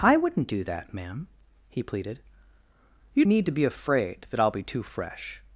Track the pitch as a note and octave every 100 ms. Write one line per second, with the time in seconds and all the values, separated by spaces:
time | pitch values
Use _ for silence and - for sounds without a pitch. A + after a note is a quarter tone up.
0 | G#3+ D#4 E4+ E4+ B2 G2+ F#2 E2+ - G2
1 | F2+ G#2+ F#3 _ _ _ _ - - G2+
2 | F#2+ B2 - - - _ _ _ _ _
3 | _ - G#3 A3 F3+ C#3+ C#3 - - C3+
4 | F#2 - - A2+ A2 G#2 F#2+ B2 - -
5 | E2+ - - - -